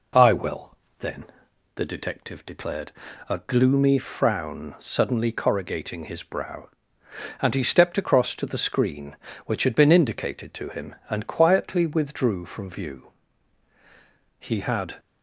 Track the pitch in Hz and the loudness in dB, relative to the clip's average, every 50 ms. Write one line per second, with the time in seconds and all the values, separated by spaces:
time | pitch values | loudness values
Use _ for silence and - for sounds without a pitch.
0 | _ _ - 127 127 117 98 73 - 73 - - - - _ _ _ _ _ _ | _ _ 6 8 8 8 6 2 -2 -4 -6 -6 -12 -18 _ _ _ _ _ _
1 | - 80 71 73 76 - _ _ _ _ _ _ _ _ _ - 92 - - - | -8 -8 -8 -8 -16 -18 _ _ _ _ _ _ _ _ _ -6 -4 -4 -4 -6
2 | - - - - _ - 90 80 - - 82 - - 87 76 76 73 - _ - | -6 -8 -8 -8 _ -14 -14 -14 -12 -16 -14 -8 -6 -6 -6 -6 -8 -10 _ -20
3 | - - - - - - 101 87 _ - 127 123 127 131 139 139 139 139 139 131 | -20 -18 -18 -18 -6 -6 -6 -6 _ 0 4 4 4 6 4 4 4 4 4 2
4 | - - - - 135 117 104 90 78 76 73 76 76 73 - - - - - - | 0 -6 -2 2 2 2 2 0 -4 -6 -8 -8 -10 -10 -12 -12 -12 -4 0 0
5 | 110 - 127 113 113 117 107 - - 139 107 101 90 - 92 82 76 - 92 85 | 2 2 2 0 0 0 -2 0 0 2 0 0 -2 -4 -6 -6 -6 -8 -10 -10
6 | 80 - 87 82 - _ - 76 69 - 76 76 - _ _ _ _ _ _ _ | -8 -8 -10 -10 -10 _ -6 -6 -6 -6 -10 -14 -14 _ _ _ _ _ _ _
7 | _ - - - - - - - - 123 - 135 123 - - - 175 175 - - | _ -18 -14 -12 -12 -12 -6 -2 0 0 0 2 -2 4 6 6 4 6 2 -4
8 | 180 - - 127 123 - - - - 123 131 123 - - - - 120 92 73 71 | 0 4 4 4 4 2 -4 -6 -6 -6 -4 -4 -4 -2 0 0 0 0 -2 -6
9 | 71 71 73 _ - - - - - - 113 - - 131 113 - 147 143 165 180 | -12 -12 -14 _ -20 -18 -18 -18 -6 -6 -4 0 0 0 4 4 6 8 8 6
10 | 151 - - - - 71 67 - - - - - - 71 - 78 73 76 - - | 6 2 -2 -4 -6 -6 -6 -8 -14 -14 -10 -10 -10 -8 -8 -8 -10 -10 -14 -18
11 | _ - 110 107 - - - - 165 165 190 190 190 - - 180 170 160 147 160 | _ -4 -4 -4 -4 -6 2 4 6 6 6 4 2 -2 -2 0 0 0 0 -2
12 | 151 143 - - 135 117 101 90 87 - - - 98 95 90 - 90 76 67 65 | -2 -2 -2 0 0 0 0 0 -6 -10 -10 -10 -10 -8 -8 -8 -8 -8 -8 -12
13 | - - _ _ _ _ _ _ _ _ _ _ _ _ _ _ _ _ - - | -16 -20 _ _ _ _ _ _ _ _ _ _ _ _ _ _ _ _ -20 -20
14 | _ _ _ _ _ _ _ _ - - 117 101 - 123 120 104 95 90 - - | _ _ _ _ _ _ _ _ -4 -4 -2 -2 0 -2 -2 -2 -4 -8 -10 -16
15 | _ _ _ _ | _ _ _ _